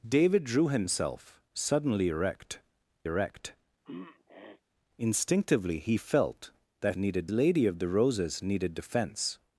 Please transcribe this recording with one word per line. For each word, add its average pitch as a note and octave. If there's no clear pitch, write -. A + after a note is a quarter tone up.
David E3
drew C3+
himself F2
suddenly C3+
erect E2+
erect. -
Instinctively A2+
he A2
felt -
that F#2+
needed F#2
Lady C#3
of F2
the F2+
Roses G2+
needed F#2
defense. -